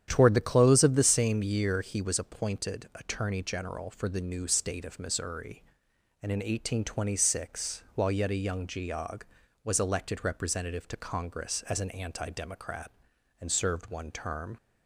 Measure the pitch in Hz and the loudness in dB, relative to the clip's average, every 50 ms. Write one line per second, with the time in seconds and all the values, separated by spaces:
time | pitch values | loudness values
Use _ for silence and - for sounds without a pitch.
0 | _ - - - 131 120 107 113 - - - 123 123 127 135 131 - 143 131 139 | _ 0 6 8 8 8 8 6 2 4 6 8 10 10 10 8 8 6 6 6
1 | 131 - - - 117 113 110 107 101 98 104 104 104 98 95 95 95 - - 107 | 6 6 6 4 4 2 2 0 0 0 0 2 2 2 0 0 -2 -4 -4 -4
2 | 92 95 87 92 92 _ - - 110 104 98 - - 98 95 - - - _ - | -2 0 -2 -2 -2 _ -6 -4 -4 -4 -2 -4 -4 -6 -6 -8 -12 -16 _ -14
3 | - - - - 110 104 98 95 92 - - 90 92 92 92 - 90 92 - - | -10 -10 -6 -4 -2 -2 -2 -2 -4 -4 -6 -6 -6 -6 -8 -8 -10 -10 -8 -4
4 | - 95 90 95 90 90 90 90 90 87 - - - - 90 90 87 85 - - | -4 -2 -2 -2 -4 -4 -4 -4 0 0 0 0 0 -2 -6 -6 -10 -10 -10 -10
5 | 90 92 - - - 92 85 80 - - - - - - _ _ _ _ _ _ | -6 -4 -4 -4 -4 -6 -8 -10 -10 -12 -14 -16 -20 -20 _ _ _ _ _ _
6 | _ _ _ _ - 104 101 101 101 107 110 113 - - 123 113 104 - - - | _ _ _ _ -4 -2 -2 -2 -2 -2 -4 -4 -2 -2 -2 -2 -2 -2 -4 -2
7 | 104 104 101 98 - - - - 87 - - - - - - - - - _ - | -2 0 0 2 2 2 2 0 -4 -8 -10 -8 -6 -6 -8 -10 -14 -8 _ 0
8 | 98 98 98 98 101 98 98 98 95 98 92 92 90 90 - 95 90 85 82 82 | 0 2 2 2 0 0 0 -2 -2 -2 -2 -4 -6 -6 -6 -6 -6 -4 -6 -6
9 | 80 - 101 101 - - - - _ _ _ _ _ 107 98 - 101 92 98 92 | -6 -8 -10 -12 -14 -18 -20 -20 _ _ _ _ _ -2 0 2 2 2 0 -2
10 | - - 104 - - 92 87 _ 98 87 - 92 87 87 87 87 - _ - - | -2 -4 -8 -2 -2 -4 -2 _ -4 -2 -2 -2 -2 -4 -6 -6 -6 _ -12 -10
11 | - - - 90 87 87 - - 82 - - - - - 98 95 98 95 - 92 | -8 -6 -6 -4 -6 -6 -8 -8 -6 -6 -6 -6 -4 -4 -2 -2 -2 -4 -6 -8
12 | 92 87 - - - - 87 - 82 85 90 _ - - - 80 - - _ _ | -8 -8 -6 -6 -8 -6 -6 -8 -8 -8 -10 _ -10 -10 -10 -10 -10 -14 _ _
13 | _ _ _ _ _ _ _ _ 92 85 - - - 92 87 85 - - 87 80 | _ _ _ _ _ _ _ _ -4 -2 0 2 2 2 0 0 -4 -8 -10 -8
14 | 82 78 - - - 92 78 78 82 95 117 - _ _ _ _ _ | -8 -10 -10 -8 -6 -6 -4 -4 -6 -8 -10 -14 _ _ _ _ _